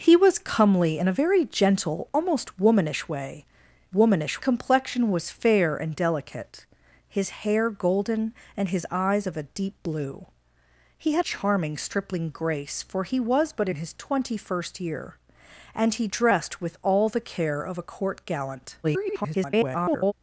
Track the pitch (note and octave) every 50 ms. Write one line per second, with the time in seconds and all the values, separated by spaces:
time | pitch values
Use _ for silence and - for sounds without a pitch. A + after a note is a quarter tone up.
0 | - E4 E4+ F4 F#4+ F#4+ - - - - - - G#3+ G#3 G3 F3+ F3 D#3+ D#3 -
1 | F3 F#3+ F#3 A3 D4 F4 G4 F#4+ D4 - - - G3 G3 G3 F#3+ - E3 D3+ E3+
2 | - - - D4 E4+ F#4 D#4+ A#3+ - - - - F#3 A3 A3+ G#3 E3 D#3 C3+ -
3 | - - D#3+ C#3 C#3 C3+ C#3 D3 - _ _ _ - _ _ _ _ _ F3+ F#3+
4 | A3 A3+ G3+ D#3+ D3+ C#3 - - - C4+ B3 A#3 - - C4 C4 C4+ - - B3
5 | A#3+ G#3+ F#3+ E3+ - - - - - A#3 A3 G3+ F3 D#3 D3 - D#3+ D#3+ D3+ -
6 | F3+ E3 E3 D3 - - - B2 G2+ _ - - - _ _ _ _ _ _ _
7 | _ _ - G3+ G3 - - - - G#3+ G#3+ A3 A3+ A#3 G#3 - - F3 F#3 G3
8 | G3+ A#3 A3+ A3 A3 A3+ - - - - _ - G3+ F3 F3+ F3 E3 - - F#3
9 | F#3+ F#3+ G3+ G#3 G3+ F#3+ D#3 D#3+ D3 - _ - G3 G3 - _ _ E3+ D#3 D#3
10 | C#3+ C#3 C3+ - F3 _ _ _ _ _ _ _ _ _ _ _ _ _ _ _
11 | - D#4 D4 E4 F4 - - - - G3+ G#3 F#3+ E3 D3+ D3+ D3 - - - G3
12 | G3 - F#3+ E3+ E3 D#3+ C#3+ - D#3+ D#3+ D#3 C#3+ C#3+ - - - - - - F#3
13 | F#3 - B3+ C4 A#3+ A3+ B3 C#4+ D#4+ D#4 - - G#3 F#3 F3 C#3+ E3 - - -
14 | - - C#4 C4+ B3 - A#3 G#3 - - F#3 F3 E3+ - - - F#3 E3 D#3 -
15 | - - - _ _ _ _ _ - - - - - - - - A3+ A3+ A3 -
16 | A3+ G3+ - - A#3 A#3 G#3 E3 - - - - F3 E3 - _ - G3+ F#3+ G3
17 | G#3+ A3 - A#3 A#3 - - - E3 D#3 D3 D3 - - F3+ F3 E3+ - - -
18 | G3+ F#3+ - - _ - E3+ C#3+ C3+ C3+ C3+ C3 - - - - - D#3 D3 F#4
19 | G#4+ G4 A4 - G#3 D3 D#3 G3 F#3 - - G#4 A#3 C3 B2+ E3+ F3 B3 D4+ -
20 | - G3 - _